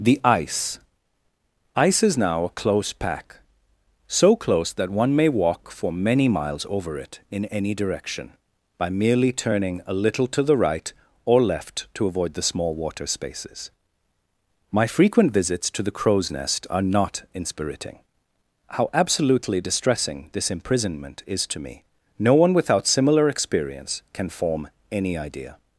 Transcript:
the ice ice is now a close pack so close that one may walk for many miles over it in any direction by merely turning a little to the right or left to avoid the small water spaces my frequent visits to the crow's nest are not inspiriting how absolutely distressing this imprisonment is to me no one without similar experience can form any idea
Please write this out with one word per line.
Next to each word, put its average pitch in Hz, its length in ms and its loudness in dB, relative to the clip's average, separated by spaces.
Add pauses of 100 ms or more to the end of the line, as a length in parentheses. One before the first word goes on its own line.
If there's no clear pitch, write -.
the 123 200 4
ice 101 560 0 (960)
ice 165 260 4
is 110 160 2
now 85 280 0
a 90 40 -6
close 104 420 0
pack - 440 -8 (720)
so 202 280 6
close 90 380 0
that 92 160 -4
one 117 260 0
may 156 140 4
walk 90 400 0
for 87 240 -6
many 113 340 2
miles 73 400 -2
over 87 300 -4
it - 220 -14 (100)
in 101 160 -6
any 104 300 -4
direction 92 580 -6 (460)
by 87 100 -2
merely 120 460 2
turning 98 520 -2
a 98 60 -8
little 107 360 0
to - 140 -2
the 143 140 4
right 80 340 0 (360)
or 120 160 6
left - 540 -4
to 110 100 -2
avoid 87 260 -2
the 85 160 -6
small 85 260 -2
water 78 320 -6
spaces - 680 -10 (1000)
my 110 160 2
frequent 175 460 4
visits 90 380 0
to - 100 -6
the 101 160 -4
crow's 98 340 2
nest 69 380 -6
are 95 180 0
not 98 360 0 (100)
inspiriting 78 640 -8 (680)
how - 260 0
absolutely 131 680 2
distressing 90 720 -2
this - 180 -4
imprisonment 85 760 -4
is 95 220 -4
to - 120 -10
me 65 240 -12 (340)
no 117 160 4
one 175 200 6
without 127 340 2
similar 151 400 4
experience 69 760 -4 (120)
can 92 160 -6
form 80 400 -4 (200)
any 92 280 -2
idea 69 420 -12 (180)